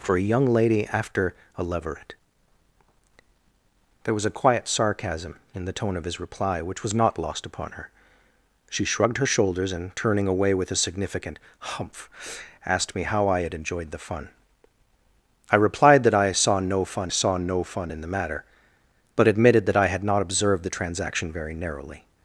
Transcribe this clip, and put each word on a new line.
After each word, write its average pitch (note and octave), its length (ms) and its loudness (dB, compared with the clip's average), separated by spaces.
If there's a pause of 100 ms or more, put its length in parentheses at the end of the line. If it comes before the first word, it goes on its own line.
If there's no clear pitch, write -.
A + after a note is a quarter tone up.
for F#2 160 2
a G2 100 0
young B2+ 200 2
lady A2+ 440 4
after G#2 440 -2 (220)
a F#2 60 -4
leveret." E2+ 520 -6 (1900)
There A2 120 0
was G#2 100 -2
a G#2 60 2
quiet - 360 2
sarcasm F2 680 -2 (180)
in F#2 120 -8
the F#2 80 -6
tone G2+ 220 -4
of E2 100 -6
his F2 140 -6
reply F2 440 -4
which F#2 180 -8
was G2+ 120 -4
not A2+ 260 2
lost D#2 260 -6
upon - 280 -10
her; - 180 -16 (760)
she - 180 -4
shrugged F#2+ 320 0
her C#3 80 0
shoulders, F#2+ 460 0
and, F2+ 260 -8
turning G2+ 300 0
away F#2+ 280 2
with F#2 160 -2
a F#2+ 40 -4
significant F2+ 600 -4 (220)
"Humph!" - 500 -12 (560)
asked - 300 -2
me F#2 80 -2
how G#2 240 0
I F#2 140 2
had E2+ 120 -4
enjoyed E2 380 -8
the D#2+ 80 -10
fun. - 300 -10 (1200)
I G#2+ 60 6
replied C3+ 460 6
that A2 120 4
I G2+ 160 4
saw G2 280 2
no F#2+ 240 0
fun F2+ 280 -6
saw F#2 300 0
no F2+ 260 -2
fun E2+ 300 -6
in D#2 100 -10
the D#2+ 60 -10
matter; E2+ 380 -4 (680)
but A2 120 6
admitted A2 400 6
that G2+ 100 2
I G2 120 6
had F#2 140 -2
not G2+ 200 2
observed F#2+ 400 0
the F#2 80 -4
transaction F2 600 -6
very D#2+ 220 -6
narrowly. D2+ 540 -8 (180)